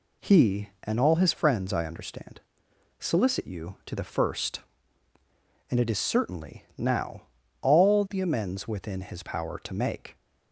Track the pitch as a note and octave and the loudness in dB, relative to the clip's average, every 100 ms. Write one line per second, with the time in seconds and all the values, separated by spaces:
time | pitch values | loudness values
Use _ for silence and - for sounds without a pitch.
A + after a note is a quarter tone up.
0 | _ _ - G3 A2+ G2 G#2 _ - A2 | _ _ 6 8 8 2 -8 _ -4 2
1 | C#3 D#3+ F3+ - D3+ A2 F#2 F#2 D#2+ D#2 | 2 4 2 4 2 2 0 -2 -2 -8
2 | - - - - _ _ _ _ _ _ | -12 -12 -16 -20 _ _ _ _ _ _
3 | - E3+ B3+ - - F2+ E2+ G2 - G#2 | -2 2 2 0 -6 -8 -8 -10 -8 -6
4 | - - G2+ - - - _ _ _ _ | -4 0 0 0 -8 -8 _ _ _ _
5 | _ _ _ _ _ _ _ B2 A2+ G#2+ | _ _ _ _ _ _ _ 0 0 0
6 | - A#3+ - F2 D#2 - _ - B2+ A2+ | 0 0 0 -8 -10 -16 _ -4 -2 -2
7 | - - _ _ _ _ C3 D#3 G3 G#3 | -4 -10 _ _ _ _ 2 6 6 4
8 | G3 F#3+ F#3 B2 G2 F#2 - G#2 - F#2+ | 0 -2 0 0 -2 -4 -4 -6 -4 -6
9 | F#2+ F2 - E2+ E2 E2+ - F#2+ A#2+ E2+ | -6 -10 -8 -6 -6 -8 -8 -4 -4 -4
10 | - - _ _ _ | -12 -20 _ _ _